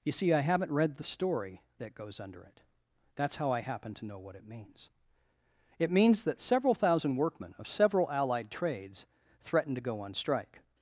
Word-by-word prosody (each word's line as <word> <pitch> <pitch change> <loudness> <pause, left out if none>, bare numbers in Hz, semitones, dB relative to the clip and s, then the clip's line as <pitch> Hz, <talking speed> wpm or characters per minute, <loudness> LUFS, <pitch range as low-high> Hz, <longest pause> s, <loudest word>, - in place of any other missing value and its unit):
You 150 - -1
see, 175 +1 +2
I 155 - +4
haven't 180 +3 +1
read 150 -1 +1
the 150 - -11
story 145 - -4 0.2
that 110 -3 -12
goes 105 -1 -13
under 95 -3 -14
it. - - -28 0.5
That's 145 +1 -2
how 145 -3 -1
I 120 -1 0
happen 115 -3 -8
to 110 - -12
know 105 -2 -11
what 95 0 -16
it 110 +3 -20
means. 110 -2 -17 0.9
It 165 +1 0
means 220 +3 +6
that - - -2
several 255 0 +3
thousand 160 -8 +2
workmen 150 +3 -3
of - - -13
several 195 -6 +3
allied 125 -6 -1
trades 100 - -6 0.3
threatened 155 -5 0
to 125 - -7
go 120 -4 -5
on 100 -1 -11
strike. 95 - -3
140 Hz, 195 wpm, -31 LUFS, 110-170 Hz, 0.9 s, means